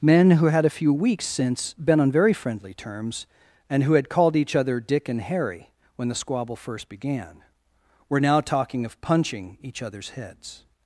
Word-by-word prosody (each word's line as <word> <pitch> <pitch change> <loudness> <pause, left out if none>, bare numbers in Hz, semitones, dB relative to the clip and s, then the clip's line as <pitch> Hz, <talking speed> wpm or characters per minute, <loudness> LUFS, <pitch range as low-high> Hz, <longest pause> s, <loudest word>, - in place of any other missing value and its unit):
Men 170 +5 +7
who 165 -1 +6
had 160 0 +3
a - - +6
few 150 0 +1
weeks 205 +8 0
since 125 -2 -2
been 160 0 +2
on 135 -2 +4
very 185 +10 +5
friendly 105 - -8
terms, 110 +3 -9 0.4
and 140 0 +1
who 155 +3 +2
had 140 -4 +3
called 165 -1 +3
each 150 +1 0
other 130 -3 +1
Dick 140 +5 -2
and 120 -3 -4
Harry 170 - -5 0.3
when 120 - -5
the 120 - -4
squabble 120 -3 -5
first 110 -2 -12
began, 130 +6 -8 0.7
were 140 - +1
now 145 +2 +4
talking 130 -4 -3
of 115 - -12
"punching" 120 - -2
each 130 -2 -12
other's 105 -5 -10
heads. - - -15
135 Hz, 190 wpm, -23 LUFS, 120-155 Hz, 0.7 s, Men